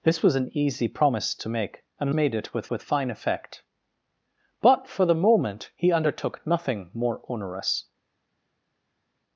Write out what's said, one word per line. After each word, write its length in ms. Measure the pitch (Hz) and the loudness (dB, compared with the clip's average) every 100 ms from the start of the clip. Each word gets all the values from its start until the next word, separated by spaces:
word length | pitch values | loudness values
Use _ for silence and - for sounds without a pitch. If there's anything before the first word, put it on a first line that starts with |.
This 200 | 160 165 | 2 2
was 120 | 196 | 2
an 140 | 135 131 147 | 2 -2 -2
easy 300 | 147 - 117 | -2 0 -4
promise 480 | - 147 113 - | 2 2 2 -6
to 140 | - 113 | -6 -4
make, 340 | 113 101 - _ _ | -4 -4 -8 _ _
and 160 | 139 | -2
Made 220 | 156 151 | 0 0
it 180 | 110 - | -2 -4
with 140 | 120 - | -8 -4
with 140 | 117 | -8
fine 300 | - 143 131 | -2 -2 -2
effect. 500 | 110 - 92 - - _ _ _ _ _ _ _ _ _ _ | -2 -2 -4 -6 -20 _ _ _ _ _ _ _ _ _ _
But 260 | 233 262 - | 4 4 -2
for 180 | - | 0
the 100 | 180 | 2
moment 540 | 165 196 220 117 104 - | 4 4 4 2 -6 -16
he 180 | _ 180 | _ 0
undertook 480 | 165 156 - 127 - - | 2 0 -2 -6 -6 -2
nothing 420 | 170 - 107 90 | -2 0 -6 -6
more 260 | 113 120 113 - | -4 -4 -4 -6
onerous. 580 | 117 98 92 - - - _ _ _ _ _ _ _ _ _ _ _ _ _ _ | -6 -6 -6 -4 -6 -10 _ _ _ _ _ _ _ _ _ _ _ _ _ _